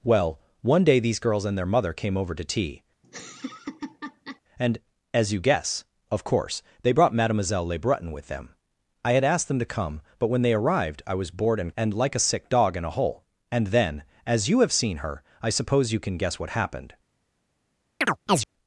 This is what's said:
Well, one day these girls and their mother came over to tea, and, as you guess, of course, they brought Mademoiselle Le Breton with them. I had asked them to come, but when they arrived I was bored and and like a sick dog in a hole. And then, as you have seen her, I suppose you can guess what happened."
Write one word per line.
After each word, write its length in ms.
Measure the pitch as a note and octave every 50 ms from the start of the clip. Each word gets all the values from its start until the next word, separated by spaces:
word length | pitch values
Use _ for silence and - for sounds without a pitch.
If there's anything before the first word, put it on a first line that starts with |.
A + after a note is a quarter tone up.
| -
Well, 360 | A#2+ A2+ G2+ F2+ E2 D2+ - _ _ _ _ -
one 200 | A2+ D3 F3+ F#3+
day 160 | D#3 C3+ B2+
these 200 | A2 A#2 G#2+ -
girls 260 | - A#2 G#2 G#2 F#2+
and 100 | G#2 G2+
their 180 | F#2+ F2+ F2+ G#2
mother 200 | B2+ G#2 E2+ E2
came 240 | - - G#2 F#2+
over 160 | F#2+ G2 F2 E2
to 100 | D#2 E2+
tea, 380 | - - A#2+ F#2 D2+ C2 - _ _ _ _ _ _ - - - - - - - - - - - - - - - - - _ D4+ C#4 _ _ _ C4+ C4+ _ _ _ _ -
and, 200 | B2+ A#2+ A2+ - _ _ _ _ _ _
as 220 | - A#2+ A2+ G2+ G#2+
you 60 | F#2+
guess, 440 | F2+ B2+ C#3+ E2+ - - - - - _ _ _ _ _
of 140 | A2+ G#2 -
course, 380 | - C3+ G2 - - - - _ _ _ _
they 120 | - B2
brought 220 | B2+ D3 E3+ C#3+ A2
Mademoiselle 520 | A#2 A2+ A2+ G#2+ G#2+ G2 E2 G#2 F#2 E2+
Le 120 | E2+ E2+ D#2+
Breton 320 | - A#2+ C#3 - F2 E2
with 180 | D2+ D2 - -
them. 260 | C#2+ C#2 C2 - _ _ _ _ _ _ _ _ _ _ -
I 80 | A#2+
had 120 | B2 C3 C3
asked 240 | C#3 E3+ D#3+ - -
them 100 | C#3+ B2+
to 60 | A#2
come, 340 | - - A2+ F#2+ D2+ D2+ D#2 - _ _
but 120 | _ A#2+ A2+
when 140 | B2+ B2 A#2+
they 100 | A#2+ A2+
arrived 500 | G#2+ G#2+ D3 F#3+ E3+ F#2+ D#2 D2 - -
I 100 | - F#2+
was 160 | F#2+ F#2+ D#2+
bored 280 | E2+ F2+ G#2+ A2+ A2+ G#2
and 140 | F2 F2 -
and 160 | - A2+ A2 G2
like 220 | G#2+ B2+ C#3 -
a 100 | B2 -
sick 240 | - - G#2+ _ _
dog 280 | B2+ B2 A2+ F#2+ F2
in 80 | F2 E2
a 60 | D#2+
hole. 320 | - C3 C3 D#2 A#1 - _ _ _ _ _ _
And 160 | B2 A#2+ A2
then, 360 | F#2+ G2+ A#2+ A2 E2 D2 D2 - _ _ _ _
as 240 | - A#2+ A2+ G2 A#2
you 120 | G#3 C4
have 120 | A#3+ D3+ -
seen 240 | - C3 A2 F2+
her, 260 | D2 - D#2 C#2+ - _ _ _ _ -
I 80 | A2+
suppose 420 | - - - - C3+ C#3 C3+ A2+ A2+
you 60 | G#2
can 180 | - G#2 F#2
guess 220 | E2+ F#2+ F2 - -
what 120 | D#2+ D2+
happened." 440 | - A2+ G2 - - C2 C2+ - - _ _ _ _ _ _ _ _ _ _ _ _ _ _ _ _ _ _ _ _ _ C#4 - - - _ - G3 C3+ G#2+ _ _ _ _